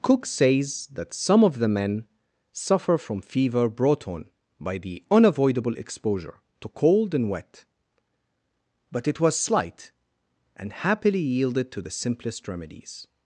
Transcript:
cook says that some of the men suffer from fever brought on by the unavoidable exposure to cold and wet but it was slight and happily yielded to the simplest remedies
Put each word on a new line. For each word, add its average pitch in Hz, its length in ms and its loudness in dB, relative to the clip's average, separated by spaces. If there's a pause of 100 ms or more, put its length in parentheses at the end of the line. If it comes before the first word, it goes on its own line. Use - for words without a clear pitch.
cook 262 240 2
says 139 680 2
that 85 200 -10
some 220 300 4
of 147 160 2
the 117 80 2
men 101 380 0 (460)
suffer 185 460 0
from 104 240 -6
fever 120 480 0
brought 127 380 0
on 82 180 -8 (340)
by 185 180 -4
the 90 320 -10
unavoidable 135 680 4
exposure - 640 -6 (220)
to - 80 -12
cold 185 440 2
and 120 160 0
wet - 360 -8 (1300)
but 120 160 -4
it 147 120 -2
was 160 180 2
slight - 540 -4 (640)
and 101 180 -10
happily 202 460 0
yielded 131 520 0
to 101 100 -8
the 90 80 -10
simplest - 580 -6
remedies - 600 -12 (180)